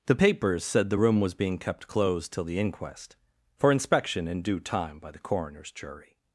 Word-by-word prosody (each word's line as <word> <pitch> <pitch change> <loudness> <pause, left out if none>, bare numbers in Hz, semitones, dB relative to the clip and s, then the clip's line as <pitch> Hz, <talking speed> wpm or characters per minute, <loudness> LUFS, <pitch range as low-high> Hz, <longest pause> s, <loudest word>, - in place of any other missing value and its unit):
The - - +5
papers 105 - +3
said 100 +3 +1
the 105 - +1
room 110 0 +4
was 95 -3 0
being 95 0 -2
kept - - -8
closed 90 -5 -1
till 95 - -4
the 85 +3 -5
inquest, 105 -3 -6 0.4
for 140 - +5
inspection 130 -9 +1
in 90 +1 -5
due 95 0 -2
time 75 -2 -5
by - - -15
the - - -18
coroner's 80 -7 -6
jury. - - -15
95 Hz, 200 wpm, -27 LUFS, 85-105 Hz, 0.4 s, The